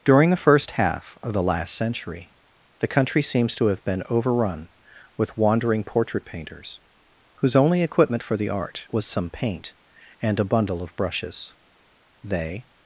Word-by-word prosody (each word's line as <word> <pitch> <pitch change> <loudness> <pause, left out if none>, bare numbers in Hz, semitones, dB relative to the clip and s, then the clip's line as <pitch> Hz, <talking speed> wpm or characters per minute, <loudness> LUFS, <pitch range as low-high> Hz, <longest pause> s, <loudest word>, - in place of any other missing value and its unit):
During 145 +5 +6
the 180 - 0
first 145 -1 +6
half - - -3
of 115 - -7
the 100 -3 -1
last 90 -1 +2
century, 95 -7 -4 0.5
the - - -1
country 140 +2 +1
seems 120 -5 +3
to 115 - +1
have 100 -3 -2
been 95 -1 -3
overrun 115 -9 -1 0.5
with - - -4
wandering 110 0 +1
portrait 115 +2 -3
painters, 80 -3 -9 0.6
whose 135 -1 +1
only 160 +6 +5
equipment 150 -7 +1
for 110 - -3
the 105 0 -3
art 100 -3 -7
was - - +5
some 85 - +6
paint - - -7 0.4
and 110 -2 -2
a 105 - +2
bundle 95 -4 -1
of 85 -2 -12
brushes. - - -3 0.7
They 95 +3 -6
110 Hz, 160 wpm, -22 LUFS, 95-125 Hz, 0.7 s, During